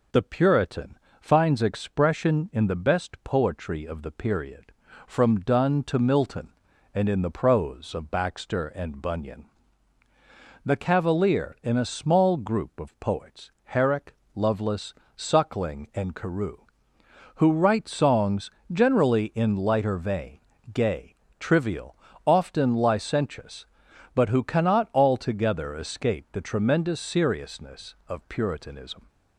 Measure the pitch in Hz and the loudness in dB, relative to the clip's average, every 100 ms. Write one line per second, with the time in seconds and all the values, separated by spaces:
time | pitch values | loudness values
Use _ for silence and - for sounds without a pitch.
0 | _ 127 - - 180 139 92 - 71 - | _ 0 0 2 4 4 2 -6 -12 -18
1 | _ _ - 156 165 127 110 - - - | _ _ 2 4 4 2 0 -2 -8 2
2 | 147 160 165 156 170 110 104 90 98 175 | 2 2 0 0 0 0 0 0 0 0
3 | - - - 135 110 78 - 80 78 78 | -4 -18 -2 0 0 -2 -8 -8 -8 -10
4 | 78 - 113 95 69 65 - _ _ - | -10 -6 -4 -4 -4 -14 -20 _ _ -20
5 | - - 120 107 90 123 135 143 135 131 | -8 2 4 2 2 2 2 0 -2 0
6 | 123 143 131 90 78 _ _ _ _ 101 | 2 2 0 -6 -14 _ _ _ _ -2
7 | 104 98 87 - 127 120 73 65 - 85 | 0 0 -2 0 2 2 0 -10 -12 -10
8 | 78 90 92 - - 98 78 95 85 71 | -6 -4 -4 -8 -6 -6 -6 -8 -10 -6
9 | 87 85 69 - - _ _ _ _ _ | -6 -6 -8 -16 -20 _ _ _ _ _
10 | _ _ _ - - - 127 139 - 180 | _ _ _ -20 -20 -10 -4 -2 2 2
11 | 165 160 190 123 67 - 120 120 120 - | 2 2 2 0 -2 -8 -2 -2 -2 -6
12 | 151 180 190 170 101 113 73 - 76 _ | 2 4 4 0 -2 -4 -4 -10 -14 _
13 | - 85 - - - _ - 127 135 143 | -4 -4 -6 -20 -20 _ -6 0 0 -2
14 | - _ _ - 110 101 107 104 - _ | -8 _ _ -2 0 0 -2 -4 -8 _
15 | _ - - 156 151 107 85 71 76 - | _ -14 0 2 2 -4 -6 -8 -10 -6
16 | 95 80 92 90 95 - _ _ _ _ | -6 -6 -8 -6 -6 -8 _ _ _ _
17 | _ - - - 156 156 190 220 - - | _ -20 -20 2 2 4 2 2 -4 2
18 | 147 117 101 101 - _ _ 175 - 262 | 4 4 2 -2 -6 _ _ 2 2 4
19 | 127 113 107 113 113 101 98 110 107 92 | 4 2 0 0 0 2 2 0 0 -2
20 | 95 95 65 67 _ _ - 113 113 78 | -2 -4 -6 -18 _ _ -8 -2 -2 -2
21 | - _ _ _ - 165 117 76 58 _ | -10 _ _ _ 2 2 2 -6 -10 _
22 | _ - - 175 - - 131 117 117 107 | _ -4 2 2 2 0 0 2 2 0
23 | - 147 139 - - - - _ _ - | 0 -2 -2 -8 -18 -20 -20 _ _ -20
24 | - - 117 127 123 165 175 214 220 135 | -4 0 2 2 0 0 2 2 2 2
25 | 139 127 - 107 110 87 73 73 - - | 4 2 -2 0 0 0 -6 -8 -10 -4
26 | 123 80 - 98 - 107 110 156 170 160 | -4 -4 -6 -10 -4 -2 2 0 0 -6
27 | - 170 156 85 69 - 71 65 - _ | -4 0 0 -2 -8 -16 -18 -18 -20 _
28 | _ 90 _ - 107 78 - 71 64 - | _ -12 _ -4 -4 -4 -10 -16 -16 -18
29 | _ _ _ | _ _ _